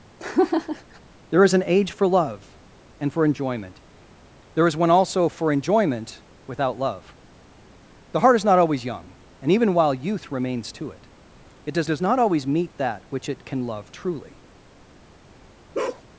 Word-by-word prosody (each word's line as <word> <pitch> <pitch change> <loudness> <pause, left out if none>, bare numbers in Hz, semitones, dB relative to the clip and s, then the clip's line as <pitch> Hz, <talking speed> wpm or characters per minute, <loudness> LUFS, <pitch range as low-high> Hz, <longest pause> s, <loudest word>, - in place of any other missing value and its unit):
There 185 +5 +7
is 190 -1 +5
an 185 0 +4
age 190 +2 +2
for 195 - +1
love 145 - -1 0.4
and 145 -1 -2
for 160 - +2
enjoyment, 125 -10 -3 0.7
there 165 +2 +5
is 160 - -1
one 170 0 +2
also 180 0 +4
for 160 -1 -1
enjoyment 140 - 0 0.2
without - - -3
love. - - -6 1.0
The - - 0
heart 255 +1 +7
is 215 - -1
not 190 -4 +6
always 155 -8 +3
young, 90 -8 -10 0.3
and 145 +6 0
even 205 -1 +4
while 155 -5 +4
youth 175 +7 -6
remains 125 -3 -5
to - - -10
it, - - -22 0.6
it 150 - -7
does 165 -2 -1
does 160 0 -2
not 215 +8 +2
always 170 - +2
meet 165 +4 -2
that 135 -3 -4
which 135 0 -7
it 140 -3 -7
can 130 -3 -5
love 105 -3 -9
truly. 180 -2 -9
160 Hz, 155 wpm, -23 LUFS, 130-185 Hz, 1.0 s, There